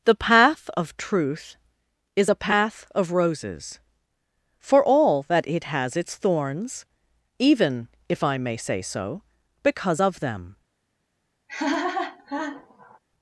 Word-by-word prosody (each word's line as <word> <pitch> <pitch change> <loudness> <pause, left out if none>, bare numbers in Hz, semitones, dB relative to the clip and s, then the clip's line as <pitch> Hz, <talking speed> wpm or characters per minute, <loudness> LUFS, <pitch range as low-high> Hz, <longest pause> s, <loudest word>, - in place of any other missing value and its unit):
The 230 - +6
path 235 +8 +6
of 170 -3 -5
truth 160 -6 -4 0.6
is 200 +1 +3
a 205 - +5
path 210 +2 0
of 195 -4 0
roses, 150 - -3 0.8
for 275 +1 +5
all 260 - +4
that 170 -4 +1
it 170 +3 -3
has 135 -3 -4
its 175 0 -4
thorns, 175 - -3 0.5
even, 185 - +3 0.2
if 175 - -4
I 140 -1 +1
may 120 -3 -5
say 95 -5 -5
so, 170 - -7 0.4
because 195 - 0
of 195 -2 +1
them!" 100 - -8
170 Hz, 115 wpm, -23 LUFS, 135-210 Hz, 0.8 s, The